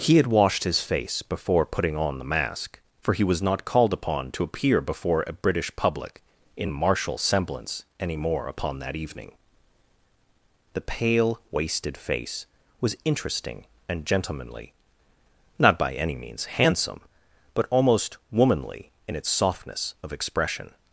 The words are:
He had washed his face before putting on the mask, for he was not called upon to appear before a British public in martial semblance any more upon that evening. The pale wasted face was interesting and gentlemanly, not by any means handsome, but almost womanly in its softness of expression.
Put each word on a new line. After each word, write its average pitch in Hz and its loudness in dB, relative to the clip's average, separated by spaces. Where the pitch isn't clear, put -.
He 160 6
had 143 6
washed 107 4
his 90 0
face - -4
before 87 2
putting 80 -2
on 76 -2
the 64 -10
mask, 69 -4
for 107 0
he 104 2
was 90 4
not 95 0
called 117 4
upon 69 -4
to - -4
appear 110 2
before 80 0
a 82 -8
British 85 0
public - -4
in 85 -4
martial 76 0
semblance 71 -2
any 87 -4
more 78 -2
upon 69 -6
that 65 -8
evening. 156 -8
The - -2
pale 117 0
wasted 76 -4
face - -6
was 117 0
interesting - -4
and 87 -4
gentlemanly, 65 -4
not 110 8
by 67 -2
any 76 -2
means 58 -12
handsome, - 0
but - 0
almost 127 2
womanly 85 2
in - -6
its - -6
softness - -2
of 73 -10
expression. - -4